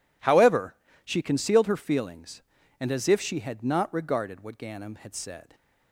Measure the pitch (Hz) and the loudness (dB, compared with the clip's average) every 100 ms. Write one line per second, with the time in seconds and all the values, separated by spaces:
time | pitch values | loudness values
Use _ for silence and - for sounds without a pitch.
0 | _ _ - 151 233 143 92 _ _ _ | _ _ 4 8 8 6 -4 _ _ _
1 | - 180 - 139 - 214 208 196 - 139 | -4 -4 0 -2 4 4 4 -2 -2 -2
2 | 101 85 82 - _ _ _ _ 127 131 | -2 -14 -18 -20 _ _ _ _ -4 -2
3 | 165 202 - 165 110 110 120 156 214 165 | 2 2 0 -6 -8 -6 -2 0 -2 -4
4 | 156 127 101 92 107 110 113 104 104 104 | -2 -4 -4 -12 -16 -14 -12 -12 -12 -14
5 | 113 - 98 85 - _ _ _ _ | -14 -12 -12 -14 -18 _ _ _ _